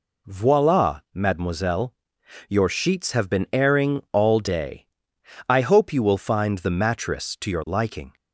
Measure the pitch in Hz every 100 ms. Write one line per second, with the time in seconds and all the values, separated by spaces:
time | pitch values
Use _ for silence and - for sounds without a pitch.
0 | _ _ - 95 117 143 147 180 92 73
1 | _ 92 101 85 87 82 92 87 123 _
2 | _ _ _ - - 101 92 - 170 185
3 | - 123 95 95 95 131 139 143 143 139
4 | _ 104 107 110 101 85 69 - _ _
5 | _ _ _ - - 131 123 208 214 143
6 | 104 98 - 107 104 101 98 87 110 117
7 | - 69 - - 107 85 76 95 113 -
8 | 69 _ _